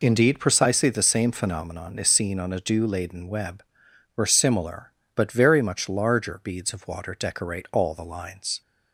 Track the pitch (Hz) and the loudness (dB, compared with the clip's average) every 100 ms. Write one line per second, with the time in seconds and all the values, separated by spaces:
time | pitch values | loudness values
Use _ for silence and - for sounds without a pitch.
0 | 127 113 117 143 147 - 127 120 139 110 | 4 6 4 4 2 4 4 4 0 2
1 | - 117 120 - 101 82 82 85 85 107 | 0 2 0 -2 -4 -4 -8 -12 -12 -2
2 | - - 101 95 90 92 - 110 113 95 | 2 2 2 -2 -4 -4 0 0 2 0
3 | 87 90 87 104 90 92 _ _ _ _ | -4 -8 -8 -6 -6 -12 _ _ _ _
4 | _ - 107 - 139 107 82 - - _ | _ -2 2 4 4 2 -2 -12 -18 _
5 | _ - 104 117 131 160 107 92 - 98 | _ -2 0 6 6 6 2 -4 -6 -2
6 | 110 120 - 85 - 90 87 92 - 87 | 2 0 -2 -8 -8 -6 -6 -8 -10 -10
7 | 90 95 90 - 87 85 - - 85 80 | -10 -6 -6 -6 -8 -8 -2 -2 0 -4
8 | 85 85 87 95 - - _ _ _ | -12 -12 -12 -12 -10 -10 _ _ _